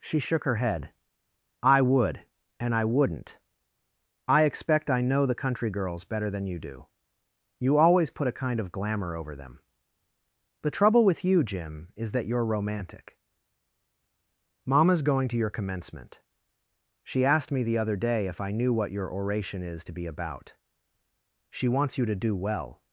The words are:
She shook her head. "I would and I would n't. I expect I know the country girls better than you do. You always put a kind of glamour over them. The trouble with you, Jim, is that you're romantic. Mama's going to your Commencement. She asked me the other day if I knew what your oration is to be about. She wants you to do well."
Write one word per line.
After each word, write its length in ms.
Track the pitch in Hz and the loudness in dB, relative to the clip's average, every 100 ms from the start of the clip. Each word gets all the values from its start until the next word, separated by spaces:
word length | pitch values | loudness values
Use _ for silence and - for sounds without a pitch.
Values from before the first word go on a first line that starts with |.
She 160 | - 156 | -2 -2
shook 260 | - 160 | 0 -2
her 120 | 143 | 0
head. 360 | 110 120 82 67 _ _ _ _ _ _ _ | 0 0 -2 -6 _ _ _ _ _ _ _
"I 180 | 131 139 | 4 6
would 440 | 127 131 98 73 - _ _ _ | 6 4 4 0 -14 _ _ _
and 160 | 120 | -2
I 100 | 113 | 0
would 260 | 113 123 131 | 2 2 2
n't. 260 | 73 - - _ _ _ _ _ _ _ _ - | 0 -10 -20 _ _ _ _ _ _ _ _ 2
I 160 | 143 | 4
expect 460 | 151 - - 151 - | 4 0 0 0 2
I 120 | 123 | 0
know 260 | 123 135 135 | 2 2 0
the 140 | 120 | 0
country 280 | 135 120 117 | -2 -2 -2
girls 360 | 98 95 87 | -2 -4 -6
better 260 | - 110 107 | -6 -4 -2
than 160 | 98 98 | -2 -4
you 100 | 90 | -6
do. 280 | 78 65 - _ _ _ _ _ _ _ | -8 -12 -18 _ _ _ _ _ _ _
You 180 | 127 147 | 0 4
always 320 | 165 180 156 | 6 4 2
put 180 | - 131 | -2 -4
a 120 | - | -2
kind 200 | 127 117 | -4 -2
of 120 | 92 | -4
glamour 440 | 98 104 107 90 | -4 -2 -2 -4
over 200 | 82 76 | -6 -8
them. 260 | 71 67 62 _ _ _ _ _ _ _ _ _ _ | -10 -14 -18 _ _ _ _ _ _ _ _ _ _
The 80 | 151 | -6
trouble 340 | - 208 233 | 2 4 6
with 180 | 214 165 | 4 2
you, 200 | 180 185 | 2 4
Jim, 480 | 113 95 80 78 82 | 2 -2 -6 -8 -12
is 160 | - 110 | -8 -4
that 140 | 120 | -2
you're 200 | 101 120 | -2 -2
romantic. 760 | 113 107 101 104 95 - - _ _ _ _ _ _ _ _ _ _ _ _ _ _ _ | 0 0 -2 -4 -8 -12 -20 _ _ _ _ _ _ _ _ _ _ _ _ _ _ _
Mama's 360 | - 139 170 175 | 0 4 6 4
going 260 | 143 135 127 | 2 0 0
to 80 | 117 | 0
your 120 | 107 | -2
Commencement. 720 | 107 95 92 - 71 60 - _ _ _ _ _ _ _ _ | -2 -4 -4 -6 -12 -14 -20 _ _ _ _ _ _ _ _
She 220 | - 131 | -4 0
asked 260 | 131 151 - | 2 2 0
me 120 | 135 | -2
the 140 | 117 113 | 0 0
other 180 | 107 | 0
day 320 | 101 117 117 95 | 0 0 0 -2
if 120 | 85 | -4
I 120 | 98 | -6
knew 220 | 107 123 | -2 0
what 180 | 113 98 | 0 -2
your 200 | 101 95 | -4 -6
oration 520 | 95 98 104 98 95 | -4 -2 -2 -4 -6
is 200 | 87 85 | -6 -8
to 100 | - | -8
be 120 | 85 | -8
about. 500 | 85 78 85 71 - _ _ _ _ _ _ _ _ _ _ | -8 -6 -8 -8 -14 _ _ _ _ _ _ _ _ _ _
She 200 | - 127 | -4 0
wants 280 | 127 143 - | 0 0 0
you 80 | |
to 100 | 110 | -2
do 200 | 101 113 | 0 -2
well." 460 | 95 101 101 62 60 _ | -2 -2 -4 -8 -14 _